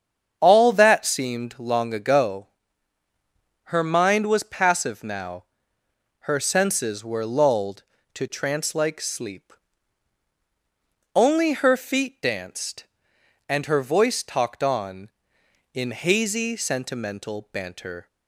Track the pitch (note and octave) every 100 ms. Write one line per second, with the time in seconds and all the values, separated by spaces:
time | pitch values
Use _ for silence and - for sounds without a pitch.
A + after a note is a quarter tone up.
0 | _ _ _ _ E3 G#3+ A#3+ G3+ G#3+ G#3
1 | - - B2+ A#2+ A#2+ - A#2 A#2+ A#2 A2
2 | G2+ C#3+ A2+ F#2+ G#2 _ _ _ _ _
3 | _ _ _ _ _ _ - E3+ E3 E3+
4 | F#3 G#3 G#3 G#3+ - - F#3 F3 C3 G#2
5 | A2 G2 F#2 F2+ _ _ _ _ _ _
6 | _ _ - C#3+ - F#3+ G3 - A#2 G#2
7 | A2+ A2+ A2+ B2 D3 A2+ G2 G2 _ _
8 | _ - C3 - C#3+ D3 - D#3 D#3 D#3
9 | - - A#2 F#2 _ _ _ _ _ _
10 | _ _ _ _ _ _ _ _ _ _
11 | _ F#3 B3 D#4+ E4 C4+ C4 B3+ - C4
12 | C4+ _ B2+ G2+ F#2 - - - _ _
13 | _ _ _ _ - C#3+ C#3 D3 C3 E3
14 | A#3+ - - C#3 A#2+ - C#3 B2 G2 F#2+
15 | G2+ _ _ _ _ _ _ C3 B2 A2
16 | E3 G#3 A3 A3 A3+ A3+ - C3 B2+ B2
17 | G#2 G2+ - G#2 - G2+ F2+ F2+ F#2 F2
18 | _ _